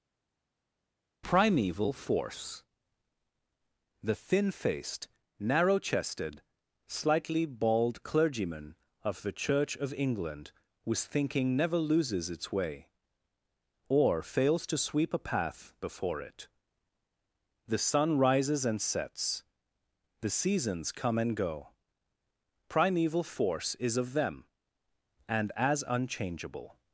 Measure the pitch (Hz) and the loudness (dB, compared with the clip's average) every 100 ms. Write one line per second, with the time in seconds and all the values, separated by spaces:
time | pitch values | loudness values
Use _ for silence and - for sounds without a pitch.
0 | _ _ _ _ _ _ _ _ _ _ | _ _ _ _ _ _ _ _ _ _
1 | _ _ - 180 214 170 95 87 104 139 | _ _ 2 4 6 4 2 0 -2 -2
2 | - 98 58 - - - _ _ _ _ | 0 0 0 -10 -12 -14 _ _ _ _
3 | _ _ _ _ _ _ _ _ _ _ | _ _ _ _ _ _ _ _ _ _
4 | 107 101 - 190 202 - 113 73 - - | -2 -2 2 2 2 0 -2 -2 -6 -12
5 | - _ _ _ 104 147 180 196 - 101 | -14 _ _ _ 0 2 4 2 0 -2
6 | 82 - 80 76 _ _ _ _ _ - | -2 -6 -8 -8 _ _ _ _ _ -4
7 | 151 160 - 160 165 117 113 113 120 117 | 2 0 0 -2 -2 0 2 4 2 -2
8 | - 151 160 120 90 80 76 - _ _ | -2 2 2 0 -4 -4 -12 -18 _ _
9 | 107 92 101 - - 143 143 - 135 104 | -6 -4 -6 -4 0 2 2 -4 -6 -2
10 | 135 110 82 73 73 _ _ _ - 110 | -2 0 -4 -6 -14 _ _ _ -4 -4
11 | - 147 139 143 131 127 165 170 151 160 | 0 -2 0 0 0 2 0 0 2 2
12 | 135 95 85 85 - 98 87 71 - _ | 2 -2 -4 -8 -4 -2 -2 -6 -14 _
13 | _ _ _ _ _ _ _ _ _ 139 | _ _ _ _ _ _ _ _ _ 4
14 | 127 82 - - 135 165 - 160 - 151 | 6 4 0 2 2 2 0 -2 0 0
15 | 160 165 - 113 82 - - _ 87 - | 0 -2 -2 -2 -2 -6 -20 _ -8 -4
16 | 92 76 67 - - _ _ _ _ _ | -4 -4 -8 -14 -20 _ _ _ _ _
17 | _ _ _ _ _ _ - 110 - 147 | _ _ _ _ _ _ -4 -2 2 2
18 | 156 147 131 135 139 147 127 107 - 87 | 4 4 6 4 2 0 0 0 -2 -4
19 | 73 - - - _ _ _ _ _ _ | -4 -6 -6 -6 _ _ _ _ _ _
20 | _ _ 110 - 190 202 120 87 76 - | _ _ -4 -2 0 0 0 -4 -6 -4
21 | 120 113 117 107 92 76 - _ _ _ | 0 0 0 0 -2 -4 -12 _ _ _
22 | _ _ _ _ _ _ _ 160 185 175 | _ _ _ _ _ _ _ 2 4 4
23 | 165 165 165 - 104 80 - - 120 117 | 2 0 -4 0 0 0 -6 -4 0 0
24 | 123 139 123 69 - _ _ _ _ _ | 0 0 -2 -4 -16 _ _ _ _ _
25 | _ _ - 110 104 - 131 147 135 123 | _ _ -4 -2 0 0 2 2 0 -2
26 | 127 - 95 82 71 67 60 - _ | -2 -4 -4 -4 -8 -10 -12 -18 _